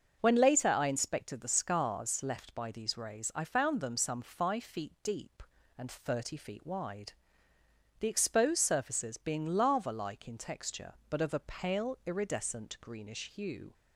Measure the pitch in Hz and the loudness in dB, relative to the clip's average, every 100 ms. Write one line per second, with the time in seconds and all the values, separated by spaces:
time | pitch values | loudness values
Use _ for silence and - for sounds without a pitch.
0 | _ _ 233 240 262 294 202 135 143 139 | _ _ 6 8 8 8 4 4 4 2
1 | - 147 - 123 - - - 175 127 101 | 0 -2 -4 -10 -2 -2 2 2 2 0
2 | 117 - 135 120 - - 117 113 110 - | -2 -2 -2 -6 -6 -8 -8 -6 -6 -6
3 | 110 107 113 - 160 254 294 269 131 120 | -8 -6 -6 -6 0 2 2 0 -2 -2
4 | - 123 - - 180 220 - - 151 _ | -2 -2 -8 -4 -2 -2 -6 -8 -8 _
5 | - 180 - - - _ _ - 127 - | -4 -4 -6 -18 -20 _ _ -12 -12 -8
6 | - 120 113 151 - 104 156 190 131 101 | -2 -2 -2 -10 -12 -12 -8 -6 -6 -10
7 | 101 - _ _ _ _ _ _ _ _ | -14 -18 _ _ _ _ _ _ _ _
8 | 220 - - 226 262 339 - 151 - - | 0 2 4 6 4 4 4 2 0 -4
9 | 113 110 - 156 156 185 254 277 135 110 | -4 -6 -4 -2 0 2 4 2 0 -4
10 | 101 104 - 117 - 156 - - - - | -6 -8 -12 -10 -8 -8 -8 -10 -14 -16
11 | _ 151 160 151 - - 180 190 240 262 | _ -2 0 -2 -4 -6 -2 0 -2 -4
12 | - 180 208 117 - 117 107 - - 113 | -4 -4 -2 -2 -2 -6 -10 -14 -10 -10
13 | 104 110 - - 202 101 95 _ _ | -8 -10 -10 -6 -6 -6 -12 _ _